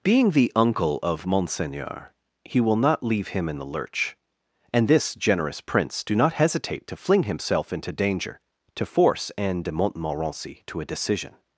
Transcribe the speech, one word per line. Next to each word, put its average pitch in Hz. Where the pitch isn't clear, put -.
Being 226
the 139
uncle 101
of 85
Monseigneur, 85
he -
will 113
not 139
leave 110
him 90
in 76
the 69
lurch; -
and 117
this 156
generous 82
prince -
do 104
not 139
hesitate -
to -
fling 185
himself 85
into 87
danger 98
to -
force -
Anne 95
de 82
Montmorency 78
to -
a 78
decision. -